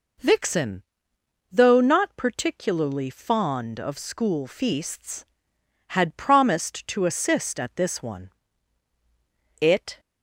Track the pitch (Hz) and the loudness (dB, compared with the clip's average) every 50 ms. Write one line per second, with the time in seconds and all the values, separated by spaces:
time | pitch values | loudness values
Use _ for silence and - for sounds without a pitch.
0 | _ _ _ _ - 269 440 427 - - - 185 139 107 95 92 _ _ _ _ | _ _ _ _ 2 2 2 2 0 -2 -2 -2 -2 -2 -6 -10 _ _ _ _
1 | _ _ _ _ _ _ _ _ _ _ 185 202 247 247 247 254 247 254 302 359 | _ _ _ _ _ _ _ _ _ _ 4 6 6 8 8 6 6 4 4 2
2 | 403 - _ - - 247 - - - 330 - _ - 226 185 160 156 139 139 139 | 2 -2 _ -4 -4 -4 -4 -2 -6 -6 -6 _ -4 -2 0 0 0 -2 -2 -4
3 | 135 131 - - - - 233 220 202 151 135 127 117 113 113 120 98 - 143 - | -4 -6 -8 -12 -2 0 0 0 2 0 -2 -4 -6 -8 -8 -6 -6 -8 -8 -8
4 | - - - - 233 214 170 147 135 127 - - 262 240 139 135 165 - - - | -12 -14 -6 -4 -2 -2 -2 -2 -6 -8 -6 -4 -2 -2 -2 -4 -6 -8 -12 -12
5 | _ - - - - _ _ _ _ _ _ _ _ _ _ _ _ _ - 185 | _ -14 -14 -14 -16 _ _ _ _ _ _ _ _ _ _ _ _ _ 0 0
6 | 180 160 - - - - 277 277 262 240 165 165 - - - - - - - 208 | 0 0 -2 -8 2 4 6 6 6 4 0 -2 -4 -8 -10 -12 -12 -8 -4 -2
7 | 185 170 - - - - 330 254 - - - - 127 123 _ - 180 175 - - | -2 -2 -2 -2 0 0 0 0 -2 -6 -8 -8 -8 -8 _ -2 -2 -2 -2 -8
8 | - 117 104 90 92 95 _ _ _ _ _ _ _ _ _ _ _ _ _ _ | -8 -10 -10 -10 -14 -18 _ _ _ _ _ _ _ _ _ _ _ _ _ _
9 | _ _ _ _ _ _ _ _ _ _ _ _ 147 160 185 214 _ - - _ | _ _ _ _ _ _ _ _ _ _ _ _ 2 2 2 2 _ -12 -20 _
10 | _ _ _ _ | _ _ _ _